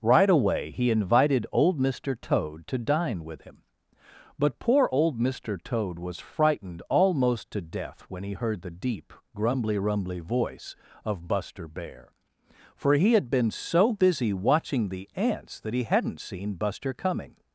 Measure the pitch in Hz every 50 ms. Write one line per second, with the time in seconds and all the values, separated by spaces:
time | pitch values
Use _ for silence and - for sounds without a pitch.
0 | - 113 123 156 196 202 185 147 110 95 85 76 73 78 78 - 123 123 113 110
1 | 101 90 117 123 143 139 139 123 101 - - 117 139 180 180 143 131 135 127 -
2 | - 143 131 - - - 147 110 82 76 78 78 80 - - 120 117 123 143 160
3 | 175 151 110 85 80 80 80 - - - 73 _ _ _ _ _ _ _ _ _
4 | _ - - - - - _ - 143 147 - _ - - 254 285 262 - 127 135
5 | 160 165 135 113 117 127 127 - - - 101 87 _ - 123 113 107 92 87 85
6 | 87 87 85 - - - - - 151 156 151 - 98 92 85 85 - _ 127 151
7 | 185 190 175 143 127 123 123 113 - _ - 104 85 82 - 98 82 69 - -
8 | - _ 95 90 98 101 104 104 120 113 110 90 87 90 85 87 - 127 117 80
9 | _ _ - - _ _ _ 104 107 117 135 135 113 107 107 101 98 104 104 101
10 | 95 92 90 87 85 85 117 127 113 76 65 67 - - - _ _ - - -
11 | _ 110 104 87 85 82 101 98 90 - _ - 85 78 78 87 85 78 67 62
12 | 62 - _ _ _ _ _ _ _ _ - - - - _ _ - 139 147 143
13 | 175 220 247 208 139 120 139 127 120 110 - - - - - 170 202 247 220 -
14 | 185 185 165 - 123 107 98 95 92 117 143 160 - - 147 127 110 95 95 92
15 | 95 _ _ 170 208 247 156 80 - - - - - 113 117 127 120 - 180 233
16 | 208 123 85 78 - - 98 90 98 104 98 82 107 104 98 - - 135 131 -
17 | - 185 175 113 71 90 - _ _ _